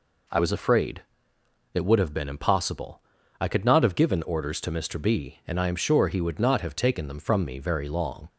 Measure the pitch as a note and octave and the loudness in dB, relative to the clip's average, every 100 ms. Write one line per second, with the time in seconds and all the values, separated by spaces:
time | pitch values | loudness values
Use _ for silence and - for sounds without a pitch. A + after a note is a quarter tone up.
0 | _ _ _ F#2+ E2+ - - A#2 C2+ - | _ _ _ 0 0 0 2 2 2 -8
1 | _ _ _ _ _ _ _ F2+ F2+ G#2+ | _ _ _ _ _ _ _ -4 4 4
2 | E2 D#2 C#2+ C#2+ - F#2+ - C#2+ - - | 4 -2 -6 -2 2 2 0 -6 -10 -14
3 | _ _ _ _ F#2+ G2+ G#2 D3+ A#2+ F2 | _ _ _ _ -2 0 4 4 4 2
4 | - F2+ D#2+ E2 D2 D2+ - E2 - - | 2 0 0 -2 -2 -6 -4 -4 -4 -2
5 | F2 G#2+ C2+ - - F2 F2+ F2 - D3+ | 0 0 -4 -14 -6 -2 0 -2 2 2
6 | F2+ F2 E2+ D#2+ A#2+ B2 E2 - B2+ B2 | 2 2 -2 0 0 0 -4 -2 0 0
7 | D2+ D2 - G#2 D#2 C2 D2+ D#2+ D2 E2 | -6 -6 0 0 0 -4 -2 -2 -2 -2
8 | D#2 A1 D#2+ | -2 -6 -14